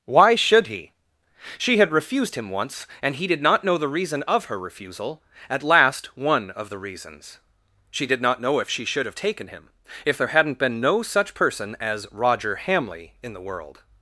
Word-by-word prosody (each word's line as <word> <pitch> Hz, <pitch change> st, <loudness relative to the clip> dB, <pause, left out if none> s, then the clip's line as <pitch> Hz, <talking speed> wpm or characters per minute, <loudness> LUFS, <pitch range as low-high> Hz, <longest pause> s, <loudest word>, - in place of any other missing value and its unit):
"Why 230 Hz, +2 st, +7 dB
should 225 Hz, 0 st, +5 dB
he? -, -, -11 dB, 0.6 s
She 245 Hz, -3 st, +2 dB
had 205 Hz, -4 st, +5 dB
refused 230 Hz, -, -1 dB
him 115 Hz, -6 st, -8 dB
once, 100 Hz, +8 st, -6 dB, 0.2 s
and 140 Hz, 0 st, -1 dB
he 185 Hz, +7 st, -4 dB
did 170 Hz, -5 st, 0 dB
not 150 Hz, -, +4 dB
know 180 Hz, -2 st, +2 dB
the 150 Hz, -3 st, -2 dB
reason 150 Hz, -1 st, -4 dB
of 235 Hz, +6 st, 0 dB
her 100 Hz, -, -7 dB
refusal, 95 Hz, -, -11 dB, 0.3 s
at 140 Hz, +2 st, -4 dB
last 145 Hz, -4 st, +5 dB
one 135 Hz, -8 st, 0 dB
of 105 Hz, +2 st, -11 dB
the 100 Hz, -, -11 dB
reasons. 85 Hz, -7 st, -14 dB, 0.5 s
She 140 Hz, +6 st, -3 dB
did 130 Hz, -1 st, 0 dB
not 125 Hz, -1 st, +1 dB
know 135 Hz, +4 st, 0 dB
if -, -, -4 dB
she -, -, -3 dB
should -, -, -2 dB
have -, -, -10 dB
taken -, -, -5 dB
him -, -, -19 dB, 0.3 s
if -, -, 0 dB
there -, -, 0 dB
hadn't 155 Hz, -4 st, +3 dB
been 125 Hz, -4 st, -1 dB
no 205 Hz, -, +2 dB
such 205 Hz, -2 st, -1 dB
person 105 Hz, +3 st, -2 dB
as 105 Hz, -2 st, -5 dB
Roger 120 Hz, -1 st, 0 dB
Hamley 85 Hz, -, -3 dB
in 120 Hz, -3 st, -12 dB
the 90 Hz, -, -15 dB
world. 95 Hz, -, -12 dB
135 Hz, 200 wpm, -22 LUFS, 105-170 Hz, 0.6 s, Why